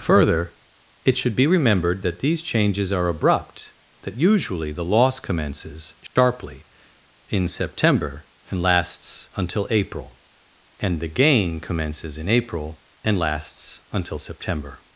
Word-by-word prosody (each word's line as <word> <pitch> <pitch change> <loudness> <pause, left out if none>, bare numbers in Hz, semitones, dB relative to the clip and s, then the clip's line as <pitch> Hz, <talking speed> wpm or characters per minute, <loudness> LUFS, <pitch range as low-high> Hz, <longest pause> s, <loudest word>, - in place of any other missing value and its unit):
Further, 85 +1 +4 0.5
it 130 - +5
should 125 -3 0
be 130 - +5
remembered 105 - +3
that 90 -3 -3
these 155 +4 +1
changes 100 - 0
are 90 -2 +1
abrupt: 85 -3 0 0.3
that 100 +3 -9
usually 140 - +2
the 85 +3 -5
loss 120 +9 +3
commences, 80 -1 -5
sharply, 125 - 0 0.6
in 95 -3 0
September 75 -4 +1 0.2
and 90 -2 -3
lasts 90 -2 +1
until 95 +3 -2
April, 105 -5 -2 0.6
and 90 -5 -1
the 85 - -4
gain 100 - +3
commences 80 -2 -5
in 80 +2 -7
April 85 -9 -1 0.2
and 105 -3 +2
lasts 75 -2 -3
until - - -4
September. 70 -2 -7
90 Hz, 130 wpm, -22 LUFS, 80-115 Hz, 0.6 s, it